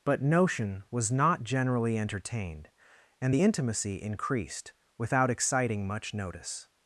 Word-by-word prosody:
But 140 -2 +1
notion 135 - +2
was 120 -1 0
not 145 +2 +4
generally 120 -2 +1
entertained, 100 -6 -6 0.5
and 130 +1 +2
the 135 - +4
intimacy 120 - +1
increased 105 -1 -5 0.3
without 130 +2 +3
exciting 115 -4 +1
much 105 +3 -6
notice. 90 -5 -8
115 Hz, 125 wpm, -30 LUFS, 105-130 Hz, 0.5 s, not